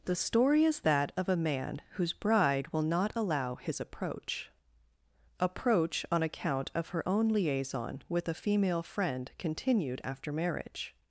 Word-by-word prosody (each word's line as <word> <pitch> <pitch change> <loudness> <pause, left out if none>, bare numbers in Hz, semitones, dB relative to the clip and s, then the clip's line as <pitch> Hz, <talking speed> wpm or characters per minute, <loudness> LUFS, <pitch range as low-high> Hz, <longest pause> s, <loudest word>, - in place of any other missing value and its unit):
The 180 - 0
story 270 - +5
is 315 -1 +3
that 145 -2 +3
of 185 0 -2
a 185 - +3
man 145 -3 -1
whose 175 -2 0
bride 175 -11 +3
will 155 - 0
not 175 +8 +1
allow 150 - 0
his - - -5
approach - - -5 0.9
approach 180 -2 +2
on 170 -1 +3
account 135 -4 -1
of 165 0 -2
her 170 -2 -3
own 220 +4 +3
liaison 135 - -1
with 175 0 -1
a - - 0
female 190 -2 +1
friend 145 -10 -3
continued 160 - 0
after 135 +3 -6
marriage. 165 +2 -4
165 Hz, 150 wpm, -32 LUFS, 145-195 Hz, 0.9 s, story